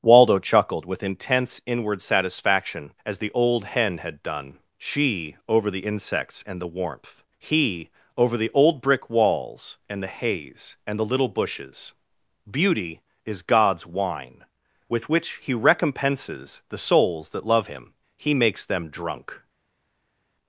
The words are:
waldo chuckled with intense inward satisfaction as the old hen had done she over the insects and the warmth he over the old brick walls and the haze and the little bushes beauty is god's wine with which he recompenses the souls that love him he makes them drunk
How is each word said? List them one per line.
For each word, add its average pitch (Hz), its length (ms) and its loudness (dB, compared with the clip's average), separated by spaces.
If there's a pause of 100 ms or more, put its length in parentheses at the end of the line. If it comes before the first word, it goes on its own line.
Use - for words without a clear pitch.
waldo 113 360 8
chuckled 90 460 2
with 90 180 -6
intense 120 640 -2
inward 107 340 -2
satisfaction 92 920 0 (140)
as 104 140 -6
the 107 140 -6
old 120 320 2
hen 98 340 -2
had 78 240 -10
done 71 360 -8 (220)
she 101 540 -4 (140)
over 107 240 2
the 95 80 -6
insects 101 680 -6
and 92 140 -8
the 87 60 -8
warmth 85 580 -8 (140)
he 117 520 -2 (280)
over 120 180 2
the 110 160 -2
old 143 300 4
brick 135 260 0
walls 82 680 0 (100)
and 101 140 -6
the 95 120 -8
haze 87 600 -8 (100)
and 107 140 -4
the 110 60 0
little 127 240 0
bushes 90 640 -6 (560)
beauty 113 500 -2 (240)
is 104 180 -6
god's 104 440 4
wine 85 580 -6 (460)
with 117 180 -2
which 160 340 -2
he 131 120 -4
recompenses 131 1120 0
the - 80 -8
souls 95 540 2
that 98 160 -8
love 110 240 2
him 64 260 -16 (240)
he 147 160 0
makes 120 320 2
them 87 240 -2
drunk 78 540 -10 (1040)